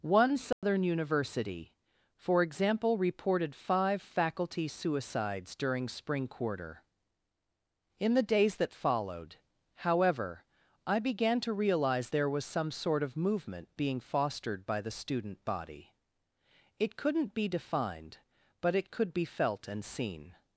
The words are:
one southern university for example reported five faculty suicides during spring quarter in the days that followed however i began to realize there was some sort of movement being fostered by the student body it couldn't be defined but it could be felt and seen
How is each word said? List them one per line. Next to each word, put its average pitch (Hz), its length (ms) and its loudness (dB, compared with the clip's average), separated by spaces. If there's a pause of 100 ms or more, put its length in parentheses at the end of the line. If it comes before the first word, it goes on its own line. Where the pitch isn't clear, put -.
one 220 340 6
southern 196 460 0
university 143 920 0 (420)
for 175 240 2
example 214 560 0
reported 180 560 0
five 190 480 0
faculty 170 680 -2
suicides 110 880 -4
during 127 320 -2
spring 135 400 -4
quarter 92 540 -6 (1200)
in 220 160 2
the 254 80 6
days 214 320 4
that - 180 0
followed 98 600 -2 (400)
however 165 680 2 (440)
i 202 100 2
began 226 440 2
to 233 120 -2
realize 151 580 2
there 147 180 2
was 143 160 -2
some 160 260 -2
sort 151 320 0
of 135 140 -4
movement 160 580 -2
being 135 240 -2
fostered 123 680 -2
by 107 140 -2
the 104 120 -6
student 107 520 -6
body 80 520 -6 (840)
it 214 160 -2
couldn't 302 400 0
be 214 140 0
defined 104 680 -4 (420)
but 175 160 2
it 190 120 -2
could 196 240 -4
be 175 120 0
felt 117 420 -2
and 104 160 -6
seen 90 540 -8 (200)